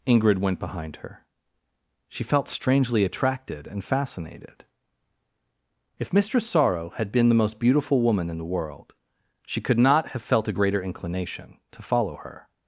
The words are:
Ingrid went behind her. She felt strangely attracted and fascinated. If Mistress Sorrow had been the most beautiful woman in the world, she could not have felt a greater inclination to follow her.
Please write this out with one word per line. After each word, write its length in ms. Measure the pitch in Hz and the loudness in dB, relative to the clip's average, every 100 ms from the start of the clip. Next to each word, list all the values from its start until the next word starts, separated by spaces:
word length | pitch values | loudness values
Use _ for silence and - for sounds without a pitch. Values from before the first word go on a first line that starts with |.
| - | 4
Ingrid 320 | 120 107 95 | 4 4 2
went 200 | 98 90 | 0 -2
behind 380 | 87 92 80 - | -6 -6 -8 -10
her. 280 | - - _ _ _ _ _ _ _ _ _ | -16 -16 _ _ _ _ _ _ _ _ _
She 140 | - | -10
felt 240 | 117 143 135 | 0 0 0
strangely 580 | - - 135 120 117 | -4 2 2 2 2
attracted 640 | 95 - 131 131 - 76 78 | 0 0 -2 -2 -8 -12 -8
and 160 | 101 | -10
fascinated. 840 | - 135 143 - 78 - - _ - _ _ _ _ _ _ _ _ _ _ _ _ _ | -2 -2 -2 -8 -10 -12 -18 _ -20 _ _ _ _ _ _ _ _ _ _ _ _ _
If 120 | - | 0
Mistress 360 | 190 202 254 - | 0 2 0 2
Sorrow 460 | 165 123 87 85 | 2 2 0 -4
had 160 | - 104 | -4 0
been 180 | 120 120 | 4 4
the 120 | 117 | 4
most 180 | 107 - | 2 2
beautiful 420 | 117 143 - 135 | 2 2 2 2
woman 280 | 117 101 85 | 2 2 -2
in 100 | 82 | -6
the 120 | 82 | -4
world, 420 | 90 78 69 - _ _ _ _ _ | -4 -4 -10 -20 _ _ _ _ _
she 160 | - - | -8 -6
could 180 | 110 117 | 0 4
not 300 | 127 151 160 | 4 4 0
have 120 | 120 | -10
felt 260 | - 120 107 | 0 0 0
a 60 | |
greater 320 | 95 98 98 | 0 0 0
inclination 760 | 92 - 85 92 87 - 73 - _ | -4 -6 -6 -4 -6 -10 -16 -20 _
to 100 | - | -20
follow 340 | - 120 98 73 | -2 -2 -2 -6
her. 320 | - - _ _ | -14 -16 _ _